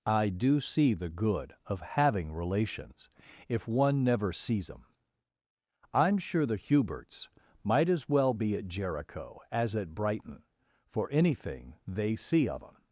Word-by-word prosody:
I 110 Hz, -1 st, +3 dB
do 130 Hz, +11 st, +3 dB
see 140 Hz, -1 st, +3 dB
the 90 Hz, -3 st, -6 dB
good 100 Hz, +4 st, -2 dB
of 100 Hz, -3 st, -5 dB
having 100 Hz, -, +1 dB
relations, 95 Hz, +6 st, -4 dB, 0.4 s
if 115 Hz, -1 st, -3 dB
one 140 Hz, +3 st, +3 dB
never 105 Hz, -7 st, +2 dB
sees 100 Hz, +1 st, -3 dB
'em. -, -, -16 dB, 1.1 s
I'm 180 Hz, +7 st, +5 dB
sure 170 Hz, -4 st, 0 dB
the 110 Hz, -4 st, -1 dB
Huberts 145 Hz, +7 st, -1 dB, 0.3 s
might 155 Hz, +6 st, +4 dB
as 170 Hz, -8 st, 0 dB
well 135 Hz, -3 st, +4 dB
be 110 Hz, -3 st, -1 dB
at 100 Hz, -, -6 dB
Jericho 95 Hz, +1 st, -7 dB
as 115 Hz, -2 st, 0 dB
at 95 Hz, -7 st, -4 dB
Brighton, 105 Hz, 0 st, -4 dB, 0.5 s
for -, -, -3 dB
anything 140 Hz, -, 0 dB
they 105 Hz, +3 st, -1 dB
see 165 Hz, +7 st, +2 dB
of -, -, -6 dB
'em." -, -, -21 dB
110 Hz, 150 wpm, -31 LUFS, 100-140 Hz, 1.1 s, I'm